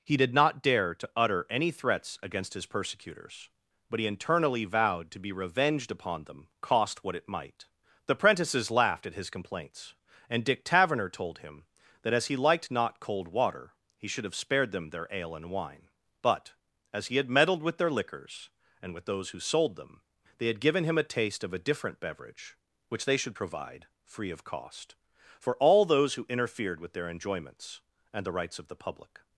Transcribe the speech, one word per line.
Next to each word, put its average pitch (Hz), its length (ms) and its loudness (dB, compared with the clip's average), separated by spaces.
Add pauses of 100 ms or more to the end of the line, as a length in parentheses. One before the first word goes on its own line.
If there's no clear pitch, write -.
He 147 140 2
did 131 160 4
not 147 300 6
dare 104 320 4
to - 200 -10
utter 107 340 2
any 156 220 0
threats - 520 -2
against 95 320 -6
his 95 100 -6
persecutors, - 840 -8 (400)
but 113 100 -2
he 110 80 0
internally 127 580 2
vowed 92 460 2
to 104 80 -14
be 101 120 -8
revenged 117 600 0
upon 87 320 -6
them 73 240 -18 (120)
cost - 440 2
what 92 120 -4
it - 140 -10
might. 82 380 -10 (400)
The 139 80 4
'prentices 170 560 4
laughed 113 340 4
at 87 80 -8
his 92 160 -8
complaints, - 640 -10 (360)
and 120 140 0
Dick 131 220 0
Taverner 160 440 4
told 85 300 -6
him 76 260 -16 (360)
"that 113 120 2
as 120 140 2
he 139 80 0
liked 151 360 2
not 117 280 0
cold 98 280 -4
water, 85 460 -2 (240)
he 107 100 -12
should 107 160 -6
have 95 100 -6
spared 135 380 0
them 90 180 -6
their 85 220 -8
ale 85 240 -6
and 82 160 -10
wine; 82 380 -8 (340)
but, - 300 0 (380)
as 104 160 -6
he 123 100 0
had 131 120 0
meddled 156 320 4
with 160 160 -2
their 170 140 2
liquors, 90 580 -6 (320)
and 87 140 -10
with 87 100 -12
those 98 240 -4
who 90 100 -12
sold 151 360 0
them, - 260 -16 (380)
they 117 80 -2
had 110 120 -2
given 156 240 2
him 160 140 2
a 156 60 2
taste 110 400 -2
of 90 100 -6
a 92 60 -4
different 107 400 -2
beverage, - 580 -12 (320)
which - 160 -6
they 135 120 4
should 120 180 -4
provide, 76 540 -8 (180)
free 98 260 -6
of 80 140 -10
cost, - 500 -12 (460)
for 123 160 0
all 190 280 8
those 139 300 4
who 120 140 -8
interfered 117 500 -2
with 82 140 -12
their 87 160 -4
enjoyments, 85 720 -6 (320)
and 101 120 -6
the 92 60 -2
rights 85 280 -4
of 78 100 -16
the - 80 -12
public." - 420 -12 (180)